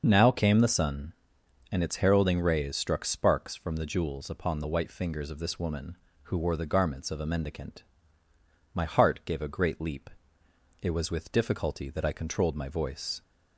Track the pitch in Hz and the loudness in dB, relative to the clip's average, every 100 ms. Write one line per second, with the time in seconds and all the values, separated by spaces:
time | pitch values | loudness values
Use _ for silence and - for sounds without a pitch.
0 | 113 101 113 - 104 107 117 - 76 69 | 6 6 6 6 4 6 4 2 -2 -2
1 | 76 - _ _ _ _ _ 92 85 - | -10 -16 _ _ _ _ _ -2 -2 2
2 | 95 101 92 87 87 80 69 - - 78 | 4 6 4 2 2 2 0 -4 -4 -4
3 | - - 101 71 - - 87 80 80 92 | -4 2 2 2 -2 -10 -6 -4 -2 -2
4 | 80 69 - 80 90 78 76 82 80 - | -2 -6 -10 -6 -4 -4 -2 -2 -4 -6
5 | 90 76 73 73 80 - 85 76 73 85 | -6 -4 -6 -6 -8 -4 -4 -6 -10 -16
6 | _ _ - 90 85 80 78 92 87 67 | _ _ -6 -2 -2 -2 0 2 2 -2
7 | - 73 76 82 73 - 71 - _ _ | -8 -6 -2 -2 -4 -8 -14 -16 _ _
8 | _ _ _ _ _ _ _ 90 80 - | _ _ _ _ _ _ _ -4 0 4
9 | 101 71 - 78 76 - 87 - 82 69 | 4 4 -4 -4 -4 0 0 0 -6 -6
10 | - - _ _ _ _ _ _ 92 80 | -12 -20 _ _ _ _ _ _ -4 -2
11 | 80 80 - 120 - 107 80 - 69 71 | -2 -6 0 -2 0 -2 -2 -4 -8 -4
12 | 78 - 80 - 87 73 67 80 71 69 | -4 -4 -6 0 -2 -2 -6 -4 -4 -6
13 | - - _ _ _ | -10 -12 _ _ _